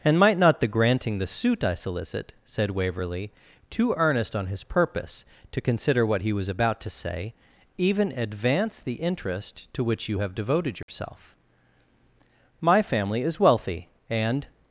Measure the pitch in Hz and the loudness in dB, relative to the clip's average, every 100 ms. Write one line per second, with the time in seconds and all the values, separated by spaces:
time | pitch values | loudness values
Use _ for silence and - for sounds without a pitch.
0 | 160 165 202 180 175 147 120 110 113 127 | 4 6 6 6 4 4 0 4 4 2
1 | 117 101 95 - 240 233 101 85 95 87 | 0 -2 -4 0 0 0 -2 -2 -4 -6
2 | 85 110 - _ - - 104 95 92 90 | -6 -8 -10 _ -10 -2 -2 0 -2 -2
3 | 90 87 104 _ - _ _ - 240 170 | -6 -6 -8 _ -20 _ _ -2 0 2
4 | 160 127 110 107 95 98 - 180 170 - | 2 2 0 -4 -4 -6 -2 0 0 -2
5 | - - - - - - - 117 - 123 | -8 -16 -18 -20 -8 -4 -2 0 0 2
6 | 113 104 107 101 95 95 117 107 101 - | 2 2 0 -2 -2 0 0 0 -8 -8
7 | 87 85 104 - _ _ _ - 185 202 | -6 -6 -8 -12 _ _ _ -2 0 2
8 | 202 131 113 104 123 147 220 - - 120 | -2 -2 -6 -2 0 0 -2 -4 -8 -4
9 | 165 185 98 90 - - - - 117 113 | -4 -4 -4 -6 -8 -16 -12 -4 -2 -2
10 | - 101 101 95 104 156 160 92 - - | -2 -2 -2 -4 -2 -2 -2 -8 -14 -10
11 | - - - _ _ _ _ _ _ _ | -10 -12 -20 _ _ _ _ _ _ _
12 | _ _ _ _ _ _ 160 196 208 117 | _ _ _ _ _ _ 4 4 4 0
13 | 98 113 139 156 185 117 - 82 - _ | 0 0 -2 4 6 6 0 -8 -10 _
14 | _ 113 110 135 - _ _ | _ -2 0 -2 -4 _ _